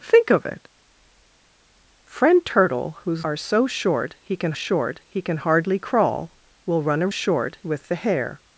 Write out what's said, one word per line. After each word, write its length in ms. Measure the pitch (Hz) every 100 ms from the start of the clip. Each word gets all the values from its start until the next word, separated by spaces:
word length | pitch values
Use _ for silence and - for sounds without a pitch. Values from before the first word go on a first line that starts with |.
'Think 300 | - 466 466
of 140 | 196
it! 220 | - - - _ _ _ _ _ _ _ _ _ _ _ _ _
Friend 400 | _ - 294 359
Turtle, 540 | - - - 127 156 156
whose 220 | - 165
are 140 | 160 151
so 300 | - 214 254
short 500 | - 202 131 131 -
he 140 | _ 190
can 160 | 170
short 500 | 151 - 180 117 - _
he 140 | 202
can 160 | 185 165
hardly 420 | 165 165 170 190
crawl, 520 | - 240 156 135 165 _ _ _ -
will 160 | 165
run 200 | 151 147
a 60 | 190
short 500 | - - 151 117 -
with 240 | 165 147 _
the 80 | 175
Hare! 460 | 226 160 123 - _